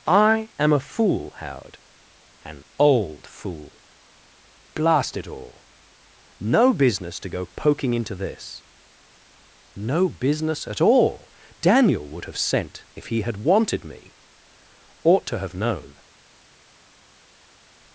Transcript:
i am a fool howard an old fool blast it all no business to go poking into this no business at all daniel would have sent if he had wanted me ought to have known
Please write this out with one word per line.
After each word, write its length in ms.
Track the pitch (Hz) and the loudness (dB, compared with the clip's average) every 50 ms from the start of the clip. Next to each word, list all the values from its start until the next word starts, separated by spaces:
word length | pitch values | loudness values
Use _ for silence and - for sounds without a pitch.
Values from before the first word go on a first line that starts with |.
| _ | _
i 420 | - 165 202 214 214 220 220 220 - _ | 2 4 4 6 4 2 0 -2 -8 _
am 160 | - 147 151 151 | 0 2 2 2
a 60 | 135 | 2
fool 560 | 135 - - - 226 196 135 87 76 76 - | 0 -4 -2 0 2 2 2 0 -4 -8 -12
howard 400 | - 78 71 69 65 - - - - _ _ _ _ _ _ _ _ _ _ _ _ - | -12 -12 -10 -10 -12 -14 -18 -20 -20 _ _ _ _ _ _ _ _ _ _ _ _ -16
an 220 | 78 78 71 - _ _ - | -14 -14 -14 -18 _ _ 2
old 480 | 147 147 135 120 98 78 76 - - | 4 4 4 4 0 -4 -8 -14 -18
fool 540 | - - - - 101 87 76 76 73 _ _ _ _ _ _ _ _ _ _ _ _ _ _ _ _ _ _ _ _ _ | -20 -20 -10 -8 -8 -8 -8 -12 -16 _ _ _ _ _ _ _ _ _ _ _ _ _ _ _ _ _ _ _ _ _
blast 420 | 151 156 165 165 143 - - - | -2 0 2 2 2 0 -2 -6
it 120 | 98 87 | -8 -8
all 360 | 90 76 67 64 62 - - _ _ _ _ _ _ _ _ _ _ _ _ _ _ _ _ | -8 -12 -12 -12 -16 -18 -20 _ _ _ _ _ _ _ _ _ _ _ _ _ _ _ _
no 340 | 98 107 135 196 240 262 | -2 0 4 4 4 4
business 460 | 233 143 139 127 104 - 92 87 - - | 4 4 2 2 2 0 -8 -10 -10 -10
to 100 | - 95 | -10 -6
go 180 | 87 90 90 | -6 -6 -6
poking 460 | - _ - - 151 147 - - 123 | -8 _ 0 2 2 2 2 0 0
into 220 | 120 117 113 - 101 | 0 0 -2 -4 -6
this 480 | 90 98 85 64 - - - - - _ _ _ _ _ _ _ _ _ _ _ _ _ _ _ _ _ _ _ _ _ _ _ | -6 -6 -6 -6 -10 -16 -18 -18 -20 _ _ _ _ _ _ _ _ _ _ _ _ _ _ _ _ _ _ _ _ _ _ _
no 340 | 98 104 117 135 170 190 170 | -8 -6 -2 0 0 0 0
business 600 | 95 - 123 139 151 151 156 156 156 - - 117 | -2 -2 -2 -2 0 0 -2 -4 -4 -4 -6 -10
at 120 | 113 - | -2 2
all 520 | 165 202 262 262 180 113 - - - - - - - - - _ | 4 4 6 4 4 2 0 -6 -18 -20 -20 -20 -20 -20 -16 _
daniel 440 | - - 226 269 262 190 120 78 73 71 | 2 4 6 6 6 4 4 0 -4 -8
would 160 | 76 87 - | -10 -10 -10
have 120 | - - - | -8 -6 -6
sent 460 | - - - 117 90 78 - - - _ _ | -4 0 0 -2 -2 -4 -10 -18 -20 _ _
if 120 | - - | -16 -8
he 160 | - 113 113 | -4 -2 -2
had 160 | 101 120 107 101 | -2 -2 -6 -2
wanted 480 | 107 147 190 220 226 - - 87 - | 2 2 4 4 4 0 -2 -6 -6
me 280 | 78 67 - - - _ _ _ _ _ _ _ _ _ _ _ _ _ _ _ _ _ _ | -10 -14 -14 -18 -20 _ _ _ _ _ _ _ _ _ _ _ _ _ _ _ _ _ _
ought 240 | _ 160 185 190 - - | _ 4 4 4 2 -4
to 100 | - 95 | -6 -4
have 160 | 95 90 - | -6 -6 -4
known 440 | 90 87 117 101 78 69 69 69 - _ _ _ _ _ _ _ _ _ _ _ _ _ _ _ _ _ _ _ _ _ _ _ _ _ _ _ _ _ _ _ _ _ _ _ _ _ _ | -4 -2 -2 -2 -4 -8 -16 -20 -20 _ _ _ _ _ _ _ _ _ _ _ _ _ _ _ _ _ _ _ _ _ _ _ _ _ _ _ _ _ _ _ _ _ _ _ _ _ _